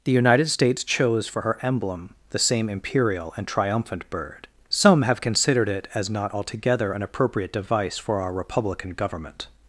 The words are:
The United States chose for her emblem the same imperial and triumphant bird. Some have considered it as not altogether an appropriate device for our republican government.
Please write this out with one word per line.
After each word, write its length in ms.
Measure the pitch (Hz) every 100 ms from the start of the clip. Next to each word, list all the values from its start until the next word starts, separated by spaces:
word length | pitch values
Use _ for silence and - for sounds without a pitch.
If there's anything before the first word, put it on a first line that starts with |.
The 80 | -
United 380 | 127 123 123 156
States 340 | - 123 123
chose 440 | - - 127 113 101
for 160 | 110
her 160 | 110 113
emblem 540 | 127 127 101 87 87 - _
the 80 | -
same 300 | - 117 110
imperial 640 | 98 - 139 117 92 82 -
and 100 | 95
triumphant 600 | - 98 113 113 90 -
bird. 380 | 90 76 - - _ _
Some 360 | - 208 165
have 180 | 120 123
considered 480 | 120 107 - 123 104
it 180 | 98 -
as 160 | 113 98
not 240 | 107 101
altogether 580 | 104 - 110 123 123 101
an 120 | 101
appropriate 500 | 101 - 127 110 92
device 460 | 107 95 110 95 -
for 240 | - 101
our 100 | 92
republican 600 | 92 - - 104 90 95
government. 560 | 85 101 87 80 - - _